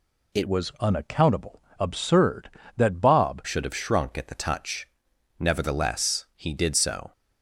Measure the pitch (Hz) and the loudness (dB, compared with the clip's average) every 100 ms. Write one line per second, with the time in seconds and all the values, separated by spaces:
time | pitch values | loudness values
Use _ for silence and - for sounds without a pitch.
0 | _ _ _ 104 92 92 85 - 107 85 | _ _ _ -4 0 -2 -2 -4 0 0
1 | - - 160 92 - - _ _ 90 - | -2 2 4 2 -6 -20 _ _ -6 -4
2 | - 175 123 - - - - - 113 90 | 2 4 4 -2 -18 -20 -14 0 2 4
3 | 123 151 78 65 - - 69 - - 107 | 4 6 2 -4 -6 -6 -4 -8 -2 0
4 | 67 - - - - 71 - - - _ | 0 -8 -12 -8 -6 -6 -6 -12 -12 _
5 | _ _ _ _ 82 80 73 71 71 - | _ _ _ _ 0 0 -2 -2 -2 -2
6 | - - - _ 85 71 82 73 - 50 | -4 -4 -10 _ -8 -2 0 0 -2 -4
7 | - _ _ _ | -12 _ _ _